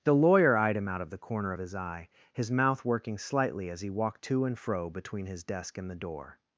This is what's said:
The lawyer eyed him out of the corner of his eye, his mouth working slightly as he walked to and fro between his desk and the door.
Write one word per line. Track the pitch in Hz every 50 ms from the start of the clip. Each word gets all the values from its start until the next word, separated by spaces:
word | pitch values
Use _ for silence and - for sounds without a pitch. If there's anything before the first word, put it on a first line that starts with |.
| _
The | 151 143
lawyer | 143 151 170 190 196 175 139 120
eyed | 107 107 110 104
him | 104 101
out | 98 92 92
of | 90 78
the | 95 95
corner | - - 117 107 101 95
of | 92 90
his | 92 90 98
eye, | 95 92 87 85 85 85 _ _ _ _ _
his | _ - 120 110
mouth | 127 127 135 135 131 - -
working | 123 117 113 - 117 107
slightly | 101 - - 143 139 131 123 69 98 95 87
as | 87 87
he | 98 101
walked | 95 104 110 110 - _ -
to | - 135 131 131
and | 127 120
fro | - - 120 104 90 87 85
between | 82 92 - - - 101 95
his | 95 95 85 82
desk | - 98 92 90 - _
and | - 92 92
the | 90
door. | 85 90 87 80 73 69 76 - _ _ _ _